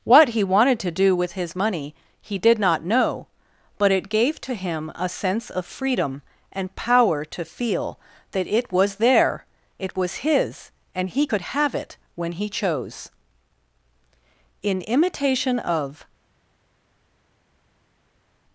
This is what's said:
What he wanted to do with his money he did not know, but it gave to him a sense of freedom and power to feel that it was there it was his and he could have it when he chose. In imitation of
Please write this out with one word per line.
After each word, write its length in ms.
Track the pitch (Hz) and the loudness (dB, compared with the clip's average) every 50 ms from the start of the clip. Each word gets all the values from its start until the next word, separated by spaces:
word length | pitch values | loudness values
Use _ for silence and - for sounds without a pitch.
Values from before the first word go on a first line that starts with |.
| _ | _
What 260 | 208 233 294 311 254 | 8 8 8 8 6
he 140 | 214 226 196 | 2 -2 0
wanted 360 | 185 190 202 240 277 254 - | 2 4 4 4 4 2 0
to 120 | - 185 | -2 -4
do 240 | 160 180 196 196 185 | 0 2 2 4 4
with 180 | 175 175 175 - | 2 0 -4 -4
his 220 | 190 180 160 - | -6 -6 -6 -4
money 400 | 180 196 220 202 160 139 151 - _ _ _ _ _ | -2 -2 -2 -2 -4 -8 -8 -12 _ _ _ _ _
he 180 | _ - 202 | _ -8 -8
did 220 | 185 202 226 233 208 | 2 4 2 4 4
not 260 | 208 180 165 - 151 | 2 2 2 0 0
know, 420 | 175 214 262 233 165 120 110 139 _ _ _ _ _ _ _ _ _ _ | 0 0 2 2 0 -2 -6 -10 _ _ _ _ _ _ _ _ _ _
but 140 | _ 208 196 | _ 2 2
it 180 | 190 190 160 190 | 2 2 0 -2
gave 320 | - 214 233 285 311 - | 0 0 2 0 0 -4
to 140 | - - 247 | -8 -8 -6
him 360 | 185 180 180 165 156 156 160 - | -4 -4 -4 -4 -4 -6 -8 -6
a 140 | - 180 175 | -6 -6 -6
sense 420 | - - - 185 196 226 226 - | -4 -4 -2 -2 -2 -2 -4 -4
of 140 | - 180 175 | -6 -6 -6
freedom 580 | - - - 262 269 262 202 160 135 135 139 _ _ _ _ _ _ | -6 -10 -6 -2 -2 0 0 0 -2 -4 -8 _ _ _ _ _ _
and 240 | - 196 190 185 _ | -8 -6 -6 -6 _
power 480 | - - 233 247 247 240 196 156 147 156 | -10 -2 2 4 4 4 4 2 -2 -4
to 200 | _ - - 165 | _ -8 -10 -10
feel 540 | - - - 240 233 190 151 123 87 87 _ _ - - - _ _ | -10 -6 -6 -2 -2 -2 -2 -2 -4 -8 _ _ -20 -20 -20 _ _
that 160 | - 190 185 | -4 -4 -2
it 240 | - 202 226 247 - | 0 0 -2 0 0
was 240 | 185 180 196 202 196 | 0 2 2 2 0
there 500 | - 214 247 262 226 160 131 - - - _ _ _ _ _ _ | 0 2 4 4 4 4 2 0 -6 -12 _ _ _ _ _ _
it 180 | - - - _ | -8 -8 -6 _
was 300 | 185 180 180 - - - | -2 -4 -2 -4 -4 -2
his 460 | 302 311 247 151 113 160 - - - _ _ _ _ _ | 2 2 2 2 0 -4 -12 -20 -20 _ _ _ _ _
and 140 | 180 185 185 | -6 -6 -2
he 180 | - 262 294 | 0 -2 0
could 160 | 285 226 190 | 0 0 -4
have 340 | 180 - - 285 302 277 214 | -4 -4 -2 -2 -2 0 -2
it 220 | 139 - _ - _ _ _ _ | -4 -8 _ -16 _ _ _ _
when 180 | - 170 170 170 | -6 -6 -6 -4
he 160 | 165 208 208 | -4 -6 -6
chose. 600 | - - 220 185 160 131 110 104 - - - - _ _ _ _ _ _ _ _ _ _ _ _ _ _ _ _ _ _ _ _ _ _ _ _ _ _ _ _ _ _ - | -4 -2 -2 0 0 -2 -4 -8 -12 -16 -18 -18 _ _ _ _ _ _ _ _ _ _ _ _ _ _ _ _ _ _ _ _ _ _ _ _ _ _ _ _ _ _ -4
In 200 | 208 190 190 - | -2 -2 -2 -2
imitation 760 | - 226 277 339 359 - - 277 277 262 247 - 269 247 247 | 0 2 2 2 2 0 0 0 0 0 0 0 -2 -2 -2
of 480 | - - 170 160 143 139 147 - - _ _ _ _ _ _ _ _ _ _ _ _ _ _ _ _ _ _ _ _ _ _ _ _ _ _ _ _ _ _ _ _ _ _ _ _ _ _ _ _ _ _ _ _ _ _ _ _ _ | -2 -2 -2 -2 -2 -4 -8 -14 -20 _ _ _ _ _ _ _ _ _ _ _ _ _ _ _ _ _ _ _ _ _ _ _ _ _ _ _ _ _ _ _ _ _ _ _ _ _ _ _ _ _ _ _ _ _ _ _ _ _